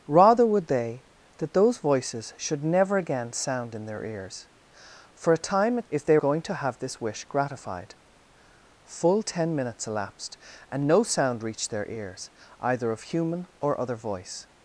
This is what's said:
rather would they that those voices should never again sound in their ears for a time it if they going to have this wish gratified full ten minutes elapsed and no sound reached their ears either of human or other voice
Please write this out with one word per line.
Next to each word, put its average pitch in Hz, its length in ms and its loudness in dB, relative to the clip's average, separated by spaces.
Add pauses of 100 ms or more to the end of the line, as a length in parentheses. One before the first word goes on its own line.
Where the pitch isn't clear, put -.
rather 214 400 8
would 208 200 2
they 120 380 -2 (320)
that 160 160 -6
those 220 240 4
voices 131 600 0
should 147 260 -4
never 190 340 2
again 127 360 -4
sound 123 420 -4
in 107 100 -8
their 107 180 -8
ears 101 440 -10 (680)
for - 180 0
a 165 160 2
time 208 300 0
it 233 120 -8
if 147 160 -4
they 156 120 6
going 147 280 2
to 185 120 -6
have 139 240 -4
this 131 200 -8
wish 110 260 -6
gratified 123 680 -4 (880)
full 190 380 2
ten 165 320 -2
minutes 127 320 -6
elapsed 107 520 -8 (320)
and 143 160 -2
no 170 160 6
sound 131 400 0
reached 113 280 -6
their 104 200 -6
ears 101 400 -12 (300)
either 120 320 0
of 110 100 -6
human 165 460 -4 (120)
or 147 200 0
other 120 160 -4
voice 104 500 -8 (180)